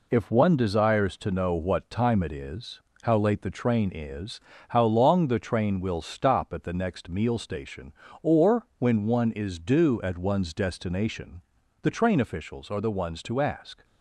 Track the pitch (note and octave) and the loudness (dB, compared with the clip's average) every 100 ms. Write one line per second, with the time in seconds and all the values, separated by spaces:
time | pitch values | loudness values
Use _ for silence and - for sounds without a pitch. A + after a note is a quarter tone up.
0 | _ A#2+ - A2+ E3+ D3+ A2 G#2+ G#2+ G#2+ | _ 0 2 4 4 4 2 2 4 4
1 | G2 - G#2+ F#2 F#2 E2+ F2 F2 - - | 0 -2 -4 -2 0 -2 0 -2 -2 -2
2 | B2 A2 D#2+ C#2+ C#2 F#2 - - _ _ | 0 2 0 -6 -10 -12 -14 -20 _ _
3 | - A2+ G#2+ G#2 G2 - B2 A#2 G2 D#2+ | 0 2 2 0 -4 -4 0 0 0 -4
4 | D2 C#2 G#2 - _ - - A#2+ A#2 A2 | -10 -10 -12 -14 _ -20 -2 2 4 4
5 | C3 F3+ D3+ A2+ - A2+ G#2 F#2+ F#2 E2+ | 4 4 2 0 0 0 0 0 -2 -4
6 | - - C3+ A2+ D#2 E2+ - F2+ F#2 - | -6 -2 0 2 -2 -8 -6 -4 -4 -6
7 | E2+ F2+ A#2 A#2 - D#2+ C2 - B2+ _ | -8 -2 -2 -2 -6 -10 -10 -16 -18 _
8 | - - D#3 D#3+ F3+ A#3 _ _ B2 A2+ | -20 -6 2 4 6 2 _ _ 2 2
9 | G#2 A#2+ A#2 G#2 G#2 E2+ E2 C#3+ E3 A2+ | 2 2 0 -2 -6 -6 0 2 4 2
10 | F#2 F2 F#2 G2+ E2+ - F#2+ - F#2 F2+ | -2 -2 -2 0 -2 -2 -4 -4 -6 -2
11 | A2 - - E2 _ _ _ _ D#3+ - | -2 -4 -14 -18 _ _ _ _ -4 0
12 | A#3 F3+ G#2+ E2+ - C#2+ - G#2 A2 F#2+ | 2 2 0 -4 -10 -16 -8 -4 -2 -2
13 | E2+ E2 - A#2+ C#3+ - - - _ _ | -4 -6 -6 -2 -2 -4 -16 -20 _ _